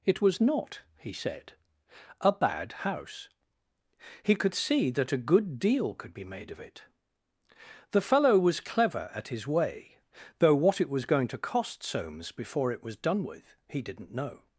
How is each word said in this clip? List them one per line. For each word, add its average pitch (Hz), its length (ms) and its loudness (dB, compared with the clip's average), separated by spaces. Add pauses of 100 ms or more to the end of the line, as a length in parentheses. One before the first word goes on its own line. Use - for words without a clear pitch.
It 190 200 2
was 196 180 2
not, 254 420 0 (160)
he 104 140 -10
said, - 420 -8 (680)
a 196 100 4
bad 92 400 -2 (120)
house. - 440 -6 (920)
He 208 140 4
could 196 180 0
see 254 380 0
that 127 200 0
a 135 60 0
good 147 420 2
deal 196 340 0
could 90 200 -14
be 98 100 -12
made 92 260 -12
of - 100 -14
it. - 240 -18 (1080)
The 202 100 4
fellow 269 360 4
was 180 220 4
clever 185 540 -2
at 110 140 -8
his 110 180 -6
way, 143 520 -4 (400)
though 156 180 8
what 170 240 4
it 143 100 0
was 135 160 -2
going 135 220 2
to 120 100 -8
cost - 460 -4
Soames 82 480 -8
before 123 400 -4
it 113 100 -8
was 113 140 -10
done 180 280 -2
with - 320 -14 (120)
he 143 140 -6
didn't 101 320 -12
know. 127 280 -8 (160)